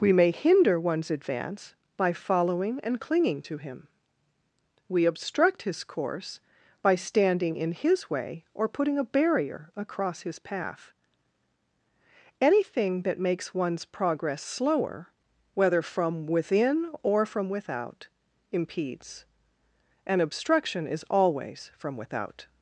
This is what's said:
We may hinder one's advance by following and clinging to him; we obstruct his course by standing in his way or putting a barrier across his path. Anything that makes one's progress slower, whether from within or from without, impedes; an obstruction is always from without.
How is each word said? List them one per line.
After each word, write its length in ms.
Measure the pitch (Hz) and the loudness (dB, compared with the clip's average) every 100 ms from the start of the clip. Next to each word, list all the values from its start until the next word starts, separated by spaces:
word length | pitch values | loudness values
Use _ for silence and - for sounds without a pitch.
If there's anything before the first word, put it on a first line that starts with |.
We 100 | 202 | 6
may 200 | 180 175 | 6 6
hinder 480 | 170 311 392 277 170 | 4 4 6 6 4
one's 320 | 170 160 160 | 0 -2 -2
advance 640 | 147 - 123 - 202 - _ _ | -6 -4 -6 -6 -10 -16 _ _
by 160 | - 180 | -2 -2
following 680 | 175 - 185 175 175 202 254 | -2 0 0 2 0 -4 -4
and 180 | - 247 | -4 -6
clinging 440 | - 330 302 143 | -2 0 0 -2
to 160 | - 151 | -8 -10
him; 320 | 139 127 - _ _ _ _ _ _ _ _ _ _ | -10 -14 -18 _ _ _ _ _ _ _ _ _ _
we 160 | 180 | 2
obstruct 600 | 165 160 - - 349 370 | 2 0 -6 4 4 4
his 200 | 208 165 | -8 -8
course 560 | - - 143 - - - _ _ _ _ | -8 -6 -6 -6 -10 -18 _ _ _ _
by 140 | 196 | 2
standing 640 | 185 - 220 196 180 175 156 | 2 2 2 4 4 0 -2
in 160 | 165 | -4
his 360 | 170 311 370 - | -2 0 0 0
way 360 | 143 123 165 _ | -4 -4 -10 _
or 160 | - 220 | -4 -4
putting 280 | - 285 285 | 0 0 0
a 60 | |
barrier 680 | 247 277 330 277 139 - 151 | 0 0 2 0 -2 -8 -14
across 460 | - 208 - 190 165 | -12 -10 -4 -4 -4
his 180 | 175 - | -10 -10
path. 540 | - 196 101 - - _ _ _ _ _ _ _ _ _ _ _ _ _ _ _ | -10 -8 -8 -10 -20 _ _ _ _ _ _ _ _ _ _ _ _ _ _ _
Anything 640 | 277 415 381 - 196 180 | 4 4 2 -2 0 0
that 180 | 185 - | -2 -2
makes 340 | 180 180 - | 0 -2 -4
one's 300 | 190 175 170 | -2 -2 -2
progress 580 | - - 185 156 156 139 | -8 -2 -2 0 -4 -6
slower, 680 | - - 269 311 165 127 175 _ _ _ _ | -10 -4 0 0 -2 -6 -16 _ _ _ _
whether 280 | - 190 170 | 0 2 2
from 460 | 160 - 165 165 156 | 0 -2 -2 -2 -2
within 680 | 165 160 196 247 302 339 302 | -2 2 2 2 0 -4 -4
or 220 | 202 214 | 0 0
from 240 | 214 220 190 | 0 -2 -4
without, 580 | 202 196 127 120 - - _ _ _ _ | -6 -6 -8 -8 -12 -20 _ _ _ _
impedes; 720 | 180 165 - 139 123 - - _ _ _ _ _ _ _ _ - | -4 -4 -6 -6 -8 -16 -20 _ _ _ _ _ _ _ _ 0
an 140 | 190 | 2
obstruction 680 | 160 - - 320 - 180 156 | 2 -2 2 2 2 -6 -4
is 160 | 156 - | -6 0
always 640 | 196 185 139 113 131 - _ | 4 4 2 -6 -12 -20 _
from 200 | 151 127 | -10 -8
without. 500 | 107 123 101 - - _ | -8 -6 -6 -10 -20 _